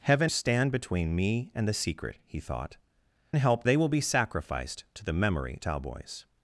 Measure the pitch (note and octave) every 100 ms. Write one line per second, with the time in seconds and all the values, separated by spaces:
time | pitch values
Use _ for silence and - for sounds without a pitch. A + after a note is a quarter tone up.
0 | - C#3 D#3+ - - A#2+ C3+ C3+ - F2+
1 | E2 E2+ F#2+ A#2 B2+ - G#2+ G#2 - -
2 | A1 - _ D2+ - A#1+ C2 - _ _
3 | _ _ _ D3+ C3 A#2+ B2 C#3+ D#3+ D3+
4 | - C3 A2+ F2 - C2 B1+ - - -
5 | - D#2+ G#2 E2 B1+ - - D2 C#2 B1
6 | - - - _